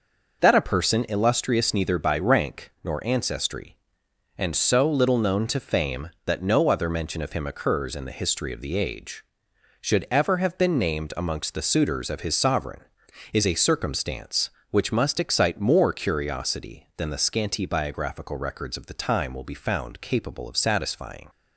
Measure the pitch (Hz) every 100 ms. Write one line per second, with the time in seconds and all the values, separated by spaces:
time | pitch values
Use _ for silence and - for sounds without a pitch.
0 | _ _ _ _ 190 240 - 92 - 110
1 | - 104 113 120 - 117 113 101 92 87
2 | 78 76 95 127 73 - - _ - 76
3 | 110 127 - 69 - 62 - _ _ _
4 | _ _ _ - 92 80 - 123 147 143
5 | 127 123 107 98 113 135 - 101 73 64
6 | 80 _ - 80 95 120 160 92 85 82
7 | 78 82 73 85 71 - - 80 65 69
8 | 65 - - - 69 57 69 92 78 53
9 | - - _ _ _ _ _ _ - 101
10 | - 131 151 180 180 - 180 151 87 78
11 | 78 - 87 80 - - - 156 120 67
12 | 60 78 85 - 131 127 67 - - _
13 | _ - - 110 98 82 - 160 80 -
14 | - 64 - - - _ _ 104 - 110
15 | 143 - 165 - 101 - 104 175 147 -
16 | - 76 73 65 - - 55 57 _ -
17 | 78 82 - 113 104 - 90 82 73 73
18 | 71 - - 69 69 - 67 - - -
19 | - 110 69 64 67 71 - 92 60 50
20 | - 120 - - 60 - 113 104 - -
21 | 58 - - _ _